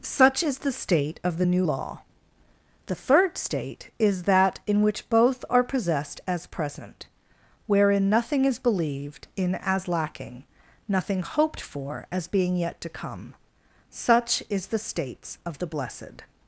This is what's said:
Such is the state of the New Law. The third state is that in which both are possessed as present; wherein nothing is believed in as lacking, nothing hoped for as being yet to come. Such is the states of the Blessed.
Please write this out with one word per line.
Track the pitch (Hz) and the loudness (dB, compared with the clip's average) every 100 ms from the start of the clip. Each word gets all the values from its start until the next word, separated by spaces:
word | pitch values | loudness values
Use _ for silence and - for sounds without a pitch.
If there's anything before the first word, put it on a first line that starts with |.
Such | - - 269 277 | -10 4 4 4
is | 320 262 | -2 -2
the | - | -6
state | - - 160 143 - | -6 0 0 0 -2
of | 185 165 | -4 0
the | |
New | 180 180 | 2 2
Law. | 180 135 - - _ _ _ _ _ _ _ _ - | 2 -2 -6 -10 _ _ _ _ _ _ _ _ -8
The | 139 | -6
third | - 294 381 - | 4 4 4 -2
state | - 139 127 - - _ | -4 -4 -6 -10 -18 _
is | 208 185 | 0 2
that | 180 190 190 - - | 2 4 4 0 0
in | 208 | 4
which | 214 208 - | 2 0 2
both | 226 247 254 - | 4 4 2 2
are | 247 | 2
possessed | 247 269 170 151 143 - - | 2 -2 0 -2 -4 -8 -6
as | 175 - | -6 -6
present; | - 151 - 104 - - _ _ _ _ _ - | -6 -6 -6 -14 -16 -20 _ _ _ _ _ 0
wherein | 202 202 202 196 | 4 4 4 4
nothing | 214 226 277 | 2 2 2
is | 269 247 | 2 2
believed | 247 196 156 139 143 - - - | 0 0 -2 -4 -8 -12 -12 -4
in | 180 | -2
as | 180 196 190 180 | -2 -2 -2 -2
lacking, | 170 151 - 123 123 - _ _ _ - | -2 -4 -8 -12 -12 -18 _ _ _ -2
nothing | 196 - 190 | -2 0 -4
hoped | 180 - 311 - | -2 2 2 0
for | - 143 139 127 - | -10 -8 -8 -10 -6
as | - 170 | -6 0
being | 196 180 180 | 0 2 0
yet | 170 - | -2 -4
to | 175 | -12
come. | - 143 101 123 - _ _ _ _ _ | -8 -10 -10 -12 -18 _ _ _ _ _
Such | - - 233 240 - - | -6 2 2 2 -6 -2
is | 196 - | -4 -2
the | 220 | -6
states | - - 135 - - - - | -4 -6 -6 -8 -16 -12 -12
of | 151 | -6
the | 165 | -6
Blessed. | 156 123 - 78 - - _ | -4 -6 -10 -16 -16 -20 _